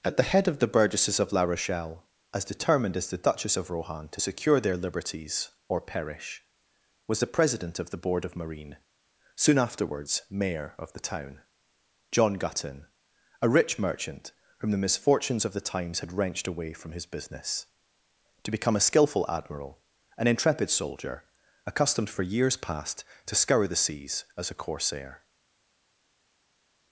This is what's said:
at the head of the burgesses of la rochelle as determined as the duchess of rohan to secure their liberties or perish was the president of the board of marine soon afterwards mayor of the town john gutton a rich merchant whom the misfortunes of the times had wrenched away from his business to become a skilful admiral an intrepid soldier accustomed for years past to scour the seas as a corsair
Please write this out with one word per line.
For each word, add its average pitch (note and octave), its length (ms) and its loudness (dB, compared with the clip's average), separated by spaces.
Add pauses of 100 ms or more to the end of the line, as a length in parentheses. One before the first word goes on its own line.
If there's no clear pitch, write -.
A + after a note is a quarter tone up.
at - 140 2
the C3 60 4
head F#3+ 240 4
of D3+ 100 0
the A#2+ 100 4
burgesses G#2+ 520 4
of G2 120 0
la F#2 120 4
rochelle F2 600 -2 (280)
as G2 100 -2
determined A2 540 2
as - 140 -4
the F#2 80 -4
duchess - 360 2
of F2+ 140 -4
rohan D#2 400 -6
to - 120 -8
secure C3+ 420 2
their F#2+ 160 2
liberties E2+ 760 -6 (160)
or F2+ 140 0
perish - 640 -8 (640)
was A2 100 0
the A#2+ 80 2
president A#2+ 540 0
of E2+ 100 -6
the F2+ 60 -6
board F2+ 280 0
of F2 120 -8
marine D#2 400 -8 (580)
soon D3 240 6
afterwards D#2 720 -2
mayor F2+ 480 -2
of E2 140 -12
the - 80 -14
town C#2 400 -8 (720)
john G#2+ 220 6
gutton D#2+ 520 -6 (560)
a A#2+ 60 4
rich D3 280 4
merchant D#2+ 540 -4 (280)
whom G#2+ 120 0
the G2 140 2
misfortunes B2 600 2
of G2 80 -2
the G2+ 140 -4
times F2 320 -4
had E2+ 140 -8
wrenched F#2 340 -2
away E2 260 -4
from D#2+ 200 -12
his F2 120 -8
business - 640 -8 (760)
to G#2+ 80 -2
become A2 240 2
a G2+ 100 4
skilful C#3+ 420 6
admiral C#2+ 500 -6 (380)
an A#2 120 4
intrepid A#2+ 420 2
soldier C#2 540 -4 (420)
accustomed - 420 0
for - 140 -4
years A#2+ 320 2
past - 480 -8 (220)
to - 100 -8
scour A2 320 4
the E2+ 80 -4
seas C#2+ 480 -4 (140)
as - 120 -6
a D#2+ 60 -10
corsair C#2+ 680 -6 (1700)